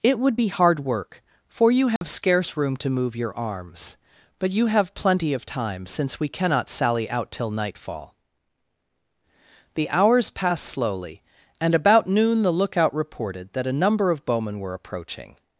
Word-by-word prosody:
It 255 +3 +5
would 260 0 +1
be 235 -1 +1
hard 175 -4 +4
work, 125 -8 -5 0.2
for 230 +1 +4
you 260 0 +4
have 225 -8 -2
scarce 180 0 +1
room 140 -3 -1
to 140 0 -4
move 125 -2 -2
your 115 -4 -5
arms, 90 -7 -8 0.4
but 185 0 -1
you 225 +4 +2
have 205 -4 +2
plenty 185 -6 +1
of 130 - -5
time 100 -7 -5
since 135 - -5
we 150 - -1
cannot 150 -5 0
sally 115 -2 -1
out 120 -1 -4
till 115 -3 -4
nightfall." 105 -2 -7 1.6
The 155 -1 -1
hours 220 +5 +4
passed 175 -4 -2
slowly, 100 -8 -5 0.4
and 165 0 +2
about 200 +5 +6
noon 220 +3 +3
the 185 -4 +3
lookout 170 -3 +1
reported 105 -12 -6
that 130 -1 -3
a - - -1
number 195 +6 +2
of 155 -5 -2
bowmen 110 -4 -2
were 95 -1 -7
approaching. 90 -1 -11
150 Hz, 170 wpm, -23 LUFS, 115-190 Hz, 1.6 s, about